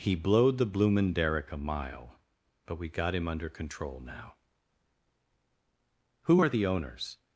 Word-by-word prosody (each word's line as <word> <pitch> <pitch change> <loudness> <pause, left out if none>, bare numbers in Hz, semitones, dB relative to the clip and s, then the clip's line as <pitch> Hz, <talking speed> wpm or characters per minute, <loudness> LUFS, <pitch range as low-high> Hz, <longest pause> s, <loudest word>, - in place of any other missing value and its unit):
He 100 -3 +1
blowed 110 +10 +4
the 125 - +3
bloomin' 100 -2 +2
derrick 80 -3 -1
a - - -8
mile, 70 -4 -8 0.5
but 85 0 -9
we 85 -2 -7
got 85 +2 -2
him 85 -2 -2
under 80 0 -5
control 75 -4 -10
now." 65 -1 -15 1.9
"Who 170 +2 +6
are 180 -4 +6
the 110 -7 0
owners?" 75 -10 -4
85 Hz, 145 wpm, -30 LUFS, 75-100 Hz, 1.9 s, Who